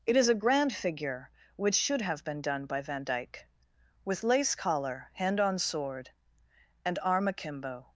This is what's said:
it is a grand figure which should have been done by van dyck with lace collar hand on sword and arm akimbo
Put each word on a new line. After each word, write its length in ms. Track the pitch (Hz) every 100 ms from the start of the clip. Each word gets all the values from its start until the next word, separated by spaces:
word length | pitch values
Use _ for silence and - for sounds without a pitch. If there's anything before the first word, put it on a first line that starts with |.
| -
it 100 | 247
is 100 | 240
a 140 | 220
grand 320 | 220 277 285
figure 560 | 202 185 151 147 127 135 _ _ -
which 180 | 202
should 260 | 202 - 277
have 220 | 190 147
been 180 | - 147
done 240 | 143 139
by 160 | 139 139
van 220 | 139 139
dyck 420 | 135 123 131 - - _ _ _ _ _
with 200 | - 190
lace 320 | 226 262 277
collar 560 | - 190 151 139 131 -
hand 260 | - 185 202
on 200 | 202 190
sword 500 | - 160 139 131 127 _ _ _ _ _ _ _
and 140 | 180 180
arm 240 | 185 185 196
akimbo 580 | 185 156 143 135 123 -